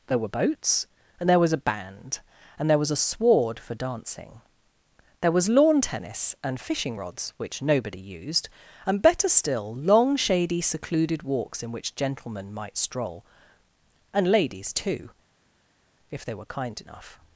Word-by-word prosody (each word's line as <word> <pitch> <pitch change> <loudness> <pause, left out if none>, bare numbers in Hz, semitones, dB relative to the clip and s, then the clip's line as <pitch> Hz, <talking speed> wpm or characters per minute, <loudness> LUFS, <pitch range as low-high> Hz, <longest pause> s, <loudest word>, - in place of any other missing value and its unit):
There 125 - +1
were 110 -2 -5
boats, 305 - +1 0.3
and 175 0 -1
there 180 -1 +7
was 170 -1 +3
a 160 -4 -2
band, 105 +5 -5 0.4
and 155 +2 -1
there 150 - +6
was 150 0 0
a 150 - -1
sward 140 - +4
for 120 - -10
dancing. 125 -1 -8 0.8
There 170 -1 +3
was 180 +3 +3
lawn 285 +4 +6
tennis, - - -1
and - - -5
fishing 305 - -4
rods, 90 -3 -7
which - - -8
nobody 125 -10 0
used, 100 - -2 0.4
and 195 +1 0
better 365 +4 +5
still, 115 - +4
long 220 - +5
shady 175 -8 +1
secluded 160 -1 0
walks 135 -3 -4
in 115 - -9
which 115 - -7
gentlemen 120 -8 -6
might 105 -1 -11
stroll, - - -3 0.9
and 195 -2 +1
ladies 130 - +1
too, - - -4 1.0
if - - -11
they - - -7
were - - -13
kind - - -8
enough. - - -19
150 Hz, 155 wpm, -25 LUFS, 115-185 Hz, 1.0 s, there